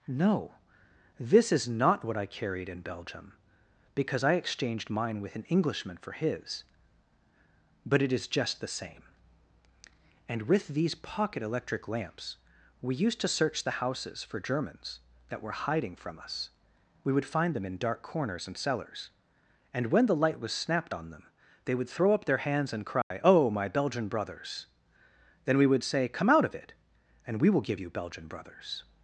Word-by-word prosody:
No, 175 +9 +1 0.6
this 220 - +7
is 130 -8 +3
not 120 +2 +4
what 115 -1 -3
I 100 - -2
carried 95 -2 -6
in 90 -1 -10
Belgium, 85 -1 -11 0.6
because 135 -1 -1
I 140 - +6
exchanged 125 - -2
mine 110 -1 -2
with 100 - -10
an 110 - -8
Englishman 165 - +1
for - - -12
his; - - -3 1.2
but 140 0 +4
it 140 -1 +2
is 125 - 0
just - - 0
the - - -6
same. - - -8 1.2
And 115 -2 -4
with 195 - +3
these 155 +3 0
pocket 210 - -4
electric 110 0 -4
lamps 105 -5 -6 0.4
we 130 +1 -2
used 225 - +1
to 190 - +2
search 155 -4 +1
the - - -2
houses 125 +1 -4
for - - -7
Germans - - -5 0.3
that - - -8
were - - -6
hiding 145 - -1
from - - -11
us. - - -6 0.5
We 135 - +1
would 140 -1 +2
find 160 +4 +1
them 95 - -4
in 95 -1 -7
dark 115 +4 -2
corners 115 - -5
and - - -11
cellars, - - -4 0.6
and 125 0 -2
when 225 +8 +7
the 190 - +4
light 160 0 +2
was 115 -2 -6
snapped 165 +5 0
on 80 -1 -9
them 80 - -17 0.4
they 125 - +1
would 125 0 -3
throw 195 +5 +5
up 210 -1 +1
their 135 -3 +2
hands 145 -2 0
and 105 -2 -5
cry, 125 -2 -2
"Oh, 170 -7 +9
my 100 -2 -1
Belgian 120 -3 -1
brothers!" - - -6 0.8
Then 130 - +4
we 140 - +8
would 135 -3 +5
say, 130 -3 +1
"Come 120 - 0
out - - +9
of - - -4
it, - - -13 0.5
and 110 -3 -5
we 180 - +8
will 170 -9 +4
give 110 -5 -3
you 90 -3 -9
Belgian 85 -1 -8
brothers!" - - -10
130 Hz, 180 wpm, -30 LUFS, 110-160 Hz, 1.2 s, Oh